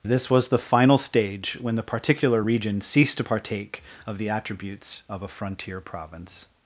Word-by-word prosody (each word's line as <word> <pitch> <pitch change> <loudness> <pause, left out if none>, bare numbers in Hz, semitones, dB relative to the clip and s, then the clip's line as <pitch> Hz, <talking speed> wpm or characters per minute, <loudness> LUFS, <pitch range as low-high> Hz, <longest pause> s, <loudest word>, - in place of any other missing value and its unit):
This 125 +4 0
was 130 -1 +4
the 125 -1 +3
final 125 +3 +5
stage, 105 -8 -1
when 115 -2 -2
the 115 - -2
particular 120 0 +1
region 110 -2 -1
ceased 145 +8 +4
to - - -1
partake 110 -2 -5 0.2
of 105 -2 -8
the 110 -1 -4
attributes 100 -2 -6
of 100 -1 -10
a 100 - -9
frontier 95 -2 -9
province. 85 +2 -13
110 Hz, 170 wpm, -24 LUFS, 100-125 Hz, 0.2 s, final